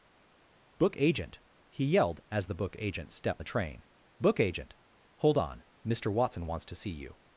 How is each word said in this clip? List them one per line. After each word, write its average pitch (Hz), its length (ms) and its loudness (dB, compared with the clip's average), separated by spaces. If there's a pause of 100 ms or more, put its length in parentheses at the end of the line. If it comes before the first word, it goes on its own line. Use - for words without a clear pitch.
(760)
"Book 180 200 2
agent!" 135 420 2 (300)
he 135 160 -2
yelled, 139 360 2 (100)
as 104 160 0
the 98 80 -4
book 92 240 -4
agent 92 320 -4
stepped - 320 -4
the - 60 -10
train. 78 400 -4 (360)
"Book 208 200 4
agent, 87 340 0 (440)
hold 151 200 4
on! 73 260 -4 (200)
Mister 113 260 0
Watson 101 380 0
wants 82 180 -6
to - 100 -8
see - 140 -2
you." 71 280 -10 (180)